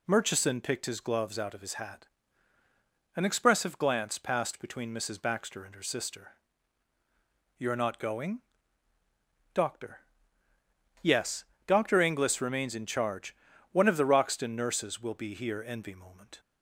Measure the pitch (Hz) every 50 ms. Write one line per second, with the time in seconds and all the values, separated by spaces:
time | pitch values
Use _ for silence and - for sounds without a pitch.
0 | _ - 185 226 220 - - - - 147 127 123 - - 135 - - - 117 110
1 | _ 127 117 113 110 104 104 110 107 101 101 98 98 95 - - 113 101 92 -
2 | - _ _ _ _ _ _ _ _ _ _ _ _ _ _ _ _ _ _ _
3 | _ _ _ - 180 202 - - - 240 214 - - 185 - _ 147 139 127 117
4 | 107 107 - - - - 127 120 117 - - - - - - 131 120 113 113 113
5 | - - 107 95 - 117 117 110 - - - 95 95 98 95 98 98 - - 120
6 | - - - 98 95 - - _ _ _ _ _ _ _ _ _ _ _ _ _
7 | _ _ _ _ _ _ _ _ _ _ _ _ 127 120 120 120 120 117 110 _
8 | - 113 107 113 139 180 220 254 _ _ _ _ _ _ _ _ _ _ _ _
9 | _ _ _ _ _ _ _ _ _ _ _ 190 170 139 - _ - - - -
10 | _ _ _ _ _ _ _ _ _ _ _ _ _ _ _ _ _ _ _ _
11 | - 170 139 117 - - - - - _ _ _ _ - 196 208 220 - 208 185
12 | 170 165 160 143 139 127 - - 131 123 131 135 135 123 110 110 110 - - 131
13 | 117 107 98 95 - - - _ _ _ - - _ _ - 175 196 220 180 147
14 | 139 135 139 135 131 - - - 131 117 113 117 120 120 - - - 101 - -
15 | 113 117 107 - 113 104 101 90 123 117 107 107 110 120 120 117 101 101 95 90
16 | 90 92 92 87 - _ - - _ _ _ _